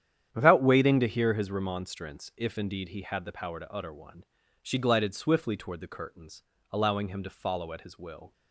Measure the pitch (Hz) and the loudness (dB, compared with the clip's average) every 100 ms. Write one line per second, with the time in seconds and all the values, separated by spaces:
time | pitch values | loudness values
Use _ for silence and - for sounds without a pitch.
0 | _ _ _ 113 151 131 131 131 135 139 | _ _ _ 4 6 8 8 8 8 6
1 | 117 120 117 107 95 98 95 92 90 - | 4 2 2 2 -2 -2 -4 -4 -8 -10
2 | 80 71 - - 117 - 101 95 92 95 | -12 -12 -18 -6 -6 -4 -4 -4 -8 -10
3 | - 98 87 - 87 82 - 104 87 76 | -6 -8 -8 -10 -10 -10 -10 -8 -10 -12
4 | 78 87 - _ _ _ - 131 123 113 | -18 -20 -20 _ _ _ -6 -2 2 2
5 | 104 - - 160 - 104 - 87 90 - | 2 -2 0 2 0 -6 -6 -10 -10 -12
6 | 82 - 80 - _ _ _ 104 107 101 | -12 -14 -20 -20 _ _ _ -2 0 0
7 | 101 98 92 - 98 90 82 80 90 - | -4 -6 -10 -8 -4 -4 -6 -12 -14 -16
8 | 87 76 87 _ _ | -14 -14 -18 _ _